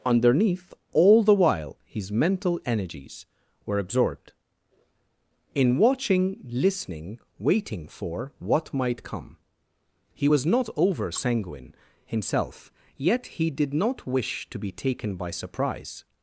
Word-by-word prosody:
Underneath, 135 - +3 0.2
all 205 +8 +8
the 210 -1 +7
while, 95 - +2
his 100 -2 -7
mental 175 - +1
energies 95 - -5 0.4
were 100 - -1
absorbed 110 +6 -1 1.2
in 130 -2 +3
watching, 200 - +3
listening, 120 - -2 0.2
waiting 110 - 0
for 115 - -7
what 160 - 0
might 125 -3 -1
come. - - -10 0.8
He 145 - +1
was 145 -2 +4
not 235 +7 +2
over 190 -2 +1
sanguine 100 - -3 0.3
himself, 110 -3 -3 0.3
yet 215 - +1
he 165 -1 -2
did 145 -2 -2
not 220 - -1
wish 130 -3 -2
to - - -7
be 100 - -5
taken 110 -5 -3
by 90 -1 -6
surprise. - - -5
130 Hz, 120 wpm, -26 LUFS, -, 1.2 s, all